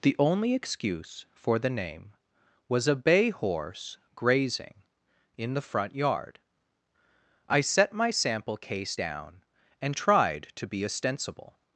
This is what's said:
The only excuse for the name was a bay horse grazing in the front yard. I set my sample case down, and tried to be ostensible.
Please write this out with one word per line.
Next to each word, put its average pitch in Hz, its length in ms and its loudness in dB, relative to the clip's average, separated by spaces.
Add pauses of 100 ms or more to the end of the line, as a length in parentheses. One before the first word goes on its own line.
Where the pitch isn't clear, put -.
The 143 160 4
only 196 380 2
excuse - 800 -6
for 113 240 0
the 131 100 -2
name 95 440 -6 (560)
was 123 180 2
a 147 80 4
bay 180 340 4
horse 87 680 -4 (180)
grazing 127 600 0 (600)
in 117 180 -6
the 139 80 -2
front 104 320 -4
yard. 135 460 -4 (1080)
I 143 100 6
set - 320 2
my 226 180 0
sample 110 460 -2
case 98 400 -6
down, 80 480 -6 (400)
and 139 140 -2
tried 98 600 2
to 113 120 -8
be 98 180 -2
ostensible. - 720 -6 (180)